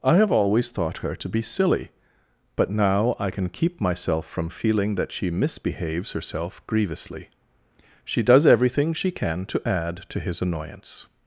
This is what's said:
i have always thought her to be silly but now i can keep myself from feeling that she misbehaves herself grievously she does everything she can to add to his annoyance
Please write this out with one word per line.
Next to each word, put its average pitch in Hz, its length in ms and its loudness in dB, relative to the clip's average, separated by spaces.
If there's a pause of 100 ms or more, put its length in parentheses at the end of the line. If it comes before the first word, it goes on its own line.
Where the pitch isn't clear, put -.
i 147 140 6
have 208 140 4
always 110 400 4
thought 85 280 -4
her 80 160 -4
to - 140 -8
be 113 120 0
silly 110 500 0 (640)
but - 160 0
now 104 480 2
i 101 100 0
can 92 220 -2
keep - 320 -2
myself 87 460 0
from 85 220 -4
feeling 104 460 0
that 92 160 -2
she 90 200 -4
misbehaves 87 840 -4
herself 82 540 -8
grievously 85 640 -4 (720)
she - 180 -2
does 127 240 6
everything 127 480 4
she 185 160 -2
can 92 360 -4
to - 220 -4
add 87 300 -2 (120)
to - 100 -6
his 85 220 -4
annoyance 80 680 -6 (200)